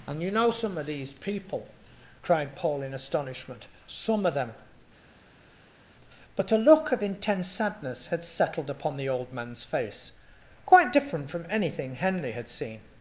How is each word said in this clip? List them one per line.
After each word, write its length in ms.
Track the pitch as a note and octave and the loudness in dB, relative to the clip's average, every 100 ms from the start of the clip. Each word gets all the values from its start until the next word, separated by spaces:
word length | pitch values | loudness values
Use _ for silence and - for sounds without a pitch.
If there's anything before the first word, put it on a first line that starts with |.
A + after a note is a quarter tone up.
| - | -6
"And 120 | D3+ | -4
you 120 | F3+ | -2
know 180 | G#3+ A#3 | 2 2
some 300 | A3+ G#3+ E3+ | 2 -4 -4
of 80 | C#3+ | -6
these 260 | D3 C3+ | -6 -8
people!" 540 | - G3 G3+ - C3 - - - - - - | -8 -6 -6 -4 -8 -8 -20 -20 -20 -20 -12
cried 320 | - E3 C#3 | 2 2 2
Paul 260 | - E3 C#3+ | -2 -2 -2
in 100 | C3+ | -4
astonishment. 760 | C3+ - D#3+ C3+ B2+ - A#2 - - | -8 -2 -2 -2 -10 -12 -16 -16 -20
"Some 400 | - - - G#3+ | -12 -6 0 2
of 80 | F#3 | 2
them." 220 | C#3+ A#2 - - - - - - - - - - - - - - - - - - | 0 -4 -8 -20 -20 -20 -20 -20 -20 -20 -20 -20 -20 -20 -20 -20 -20 -20 -20 -8
But 160 | - - | -4 2
a 60 | A3 | 4
look 340 | A#3 D#4 D#4 | 8 8 6
of 100 | B3 | 0
intense 460 | G3+ F#3+ - F#3+ F3+ | -2 -2 -2 0 -2
sadness 600 | - G#3+ - C3+ B2 - | -2 -2 -2 -6 -6 -4
had 180 | E3 | -2
settled 440 | - - D#3+ E3 C#3 | 0 2 2 0 -6
upon 280 | C3+ D#3 C#3 | -4 -4 -2
the 120 | C3+ | -2
old 240 | B2+ B2 | -2 -2
man's 300 | B2 A#2+ A#2+ | -6 -6 -8
face, 480 | - D3+ A2 - - - - - - - | -4 -2 -2 -6 -10 -14 -20 -20 -20 -18
quite 260 | - F#4 C4+ | 8 8 8
different 400 | C#4+ C#4 D#3+ C#3 | 2 2 -6 -4
from 160 | E3+ E3+ | -6 -2
anything 460 | G#3+ E3+ - C3 | 0 0 -2 -8
Henley 380 | A#2+ F#3+ F#3 C3+ | -2 0 0 -4
had 160 | A2+ A#2 | -6 -6
seen. 320 | - B2 A2 - - | -6 -6 -8 -16 -20